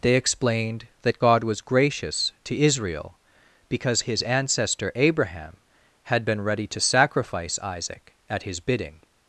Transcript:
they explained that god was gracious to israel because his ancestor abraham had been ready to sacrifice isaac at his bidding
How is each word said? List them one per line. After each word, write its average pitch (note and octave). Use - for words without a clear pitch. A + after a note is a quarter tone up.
they B2
explained A2+
that A#2+
god A#2
was A2
gracious -
to A#2+
israel A#2
because A#2+
his G#2+
ancestor B2
abraham A2+
had A#2
been G#2+
ready G#2
to -
sacrifice A#2
isaac -
at G#2
his F2+
bidding F2